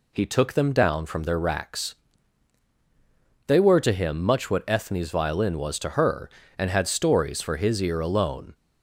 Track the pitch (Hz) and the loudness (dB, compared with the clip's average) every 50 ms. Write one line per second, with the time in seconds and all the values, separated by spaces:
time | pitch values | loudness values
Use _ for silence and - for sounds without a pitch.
0 | _ _ _ - 101 - - - 123 - - 151 143 143 131 127 107 85 76 80 | _ _ _ -4 -2 0 2 0 0 2 2 0 0 2 2 2 2 2 2 -2
1 | 80 - - 85 82 85 85 82 82 82 76 76 - _ - - - - - _ | -6 -6 -6 -4 -2 -2 -2 0 0 -2 -2 -4 -6 _ -10 -10 -10 -10 -12 _
2 | _ _ _ _ _ _ _ _ _ _ _ _ _ _ _ _ _ _ _ _ | _ _ _ _ _ _ _ _ _ _ _ _ _ _ _ _ _ _ _ _
3 | _ _ _ _ _ _ _ _ _ - 139 170 196 196 185 165 - 123 101 92 | _ _ _ _ _ _ _ _ _ 2 4 6 6 6 6 6 4 2 0 2
4 | 92 80 78 80 87 101 131 135 - - 101 87 - - 110 110 - - 101 90 | 0 -2 -2 0 2 2 2 0 0 -2 -2 -2 0 0 -2 -2 -2 -4 -4 -4
5 | 85 76 90 85 80 78 80 90 110 101 82 78 73 76 73 - - 80 - - | -4 -2 -2 -2 0 0 0 0 0 0 -2 -4 -4 -6 -6 -6 -6 -4 0 0
6 | 160 131 73 - - - - - - _ _ - 95 92 95 98 92 - - - | 0 0 0 -2 -10 -16 -20 -20 -20 _ _ -4 -4 0 0 0 0 0 -2 0
7 | - 165 147 92 80 - - - - - 80 76 101 110 117 101 95 87 82 80 | 2 2 2 2 2 -2 -6 -8 -6 -6 -4 0 0 0 0 0 -2 -2 -2 -2
8 | 80 85 92 104 98 76 65 - - - - _ _ _ _ _ | -2 0 0 0 0 0 -4 -8 -14 -16 -20 _ _ _ _ _